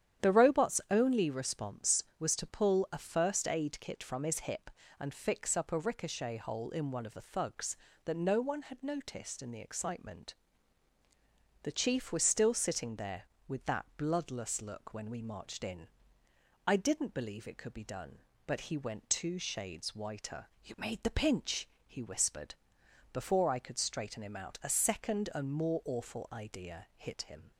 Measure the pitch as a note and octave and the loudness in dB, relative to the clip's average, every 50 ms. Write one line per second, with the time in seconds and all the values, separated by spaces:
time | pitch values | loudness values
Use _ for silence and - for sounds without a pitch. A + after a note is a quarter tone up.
0 | _ _ _ _ - G3 F#3+ A3+ B3 C#4+ C#4 - B3+ G3+ - - - _ F#3+ G#3+ | _ _ _ _ 4 8 12 12 12 12 10 8 4 4 4 -2 2 _ 4 6
1 | B3 C4 B3+ A3+ F3+ D3+ C3 B2+ B2+ - - - A2 G2+ G2 - - - - - | 6 6 6 4 4 4 2 0 -4 -4 -4 -4 -6 -6 -6 -2 2 2 2 2
2 | - _ _ _ D#3+ D#3+ - - - - - - G#3+ G3+ F#3+ F#3+ F#3+ - - D3+ | 2 _ _ _ 0 0 0 0 -2 -8 0 4 6 6 6 6 4 2 -4 -8
3 | - - - E3 E3 F#3+ F#3+ - - - D#3+ E3 D3+ D3 - - - - - _ | -8 0 2 4 4 4 2 0 0 0 0 0 0 -2 -2 -6 -8 -8 -8 _
4 | - - B2+ C3 C#3+ D#3+ D#3+ - - - A2 - _ - - _ - - - _ | -6 -6 -4 -2 0 0 -2 -2 -2 -4 -4 -4 _ -14 -20 _ -20 -20 -10 _
5 | C#3 C#3+ - - - - G3+ - - - - F3 D#3+ - E3+ D#3+ D3+ A3+ A#3+ - | -8 -8 -6 -2 -2 -2 -2 -2 -2 -2 0 0 0 0 -2 0 0 -2 -4 -4
6 | - D#3+ - - C#3 A#2+ A#2 A2+ - - A2 A2+ A#2 - - D#3+ D3+ C#3 B2+ B2 | -6 -6 -4 -4 -4 -4 -4 -4 -4 -4 -4 -4 -4 -4 -4 -2 -2 -2 -2 -4
7 | A#2 G#2+ - F#2 - - - G3 D#3+ A2 - - - - - - - - - _ | -6 -6 -10 -12 -14 -6 -2 -2 -2 -2 -4 -6 -6 -6 -8 -8 -14 -20 -20 _
8 | _ E3 D#3+ E3 E3+ F#3+ G3+ A#3 B3 C#4 C#4+ D4 C#4+ - C4+ - C4 C#4 D4 C#4+ | _ -4 -2 0 2 4 4 4 2 0 -4 -4 -6 -10 -12 -8 -6 -4 -4 -4
9 | - - - - - - - - C#3 A#2+ A#2 A2 G#2 - - - - F3 F3 - | -6 -8 -12 -10 -10 -10 -10 -8 -8 -8 -8 -10 -10 -8 -6 -4 -4 -4 -4 -6
10 | - G#2 F2+ E2+ - - - _ _ _ _ _ _ _ _ _ _ _ _ _ | -8 -12 -12 -12 -14 -18 -18 _ _ _ _ _ _ _ _ _ _ _ _ _
11 | _ _ _ _ _ _ _ _ _ _ _ _ - D3+ D3 - - B3 B3 C4 | _ _ _ _ _ _ _ _ _ _ _ _ -6 -4 -2 2 2 2 2 2
12 | - - - E3 - - - - A3 A3+ A#3+ - - - D#3 - - A#2 A2 G#2 | 0 -2 0 2 4 4 6 6 6 6 6 4 0 0 0 -2 -4 -4 -6 -6
13 | G#2+ G2 F#2 F2 - _ _ _ _ - C3+ C3 - - C3+ G2 - - _ - | -6 -6 -6 -8 -10 _ _ _ _ -6 -6 -4 0 0 -2 -2 -2 -8 _ -4
14 | D3 D3+ E3 F3 D#3+ - C3 B2 A2+ - - - A2 G#2 G2+ - _ - - A2 | 0 2 2 0 0 -2 -6 -6 -4 -4 -4 -4 -4 -8 -10 -10 _ -10 -10 -8
15 | G#2+ G#2+ A#2+ A#2 A2+ A2+ G#2+ F#2+ - - - - - - F2+ E2+ E3 - _ _ | -6 -6 -6 -6 -6 -6 -6 -8 -8 -10 -8 -6 -6 -6 -6 -8 -12 -18 _ _
16 | _ _ _ _ _ _ _ _ _ _ _ _ _ - G3+ G3 - C#4 D#4 - | _ _ _ _ _ _ _ _ _ _ _ _ _ 2 2 4 4 2 2 2
17 | D4 G#3 - C#3 A#2+ G#2+ G2+ A2 - - - - - A#2+ - A2+ G#2+ - G#2 F#2+ | 0 -2 -2 -4 -4 -4 -6 -8 -10 -12 -12 -10 -12 -10 -10 -10 -10 -8 -8 -8
18 | E2+ C#2 - - _ _ _ _ _ - C#3+ A#2 - - E3 D3 C#3 A#2+ G#2+ - | -8 -10 -14 -20 _ _ _ _ _ -4 -4 -4 -2 -4 -4 -2 -2 -4 -6 -6
19 | - _ - - - E3+ F3+ F3+ - - - A2+ G2 F#2+ E2 D#2+ - - - G#2+ | -2 _ -2 0 0 -4 -4 -4 -4 -4 -4 -4 -6 -6 -8 -8 -8 -8 -6 -6
20 | G#2+ G#2+ G#2+ G#2 - - - - - _ _ _ - - - - - A3 A3 - | -6 -6 -6 -8 -8 -8 -10 -10 -12 _ _ _ -18 -18 -10 -8 -6 -6 -6 -2
21 | - A3+ - - C4+ D#4+ C4 D#3+ - - - - - _ _ _ _ _ - C3+ | -4 0 0 4 4 6 4 4 2 -2 -4 -4 -6 _ _ _ _ _ -8 -8
22 | A#2 G2+ F#2 - - - - D2+ D2 - - _ _ _ _ _ _ - - - | -8 -6 0 2 2 2 0 -6 -10 -10 -14 _ _ _ _ _ _ -20 -20 -20
23 | - - - - - - G3 F#3+ F3+ D#3 B2+ B2+ - - A#2+ - - - - C3+ | -20 -6 -6 -6 0 4 4 6 6 4 2 0 -4 -6 -4 -4 -4 -2 -2 -6
24 | G#2+ G#2 - A#2 G#2+ G2+ G#3 F#3+ - - - - - - - - - - G#3+ - | -6 -6 -8 -10 -8 -8 -8 -8 -10 -10 -12 -8 -4 0 0 2 2 2 0 0
25 | - - G#3+ G#3 G#3 - - D3+ C#3 C3+ C#3+ D3+ D#3+ E3 E3 D#3+ - D3 B2+ A#2 | -2 -2 0 0 -2 -2 -2 -2 -2 0 0 0 2 2 0 0 0 -2 -2 -2
26 | - - - A#2+ - - - A2 G#2+ A2 - F#2+ F2+ F2 E2+ - - _ _ _ | -4 -6 -8 -10 -8 -8 -8 -10 -8 -8 -10 -10 -10 -10 -10 -12 -14 _ _ _
27 | - - - - - - - - - - _ | -10 -8 -8 -8 -10 -12 -12 -16 -16 -20 _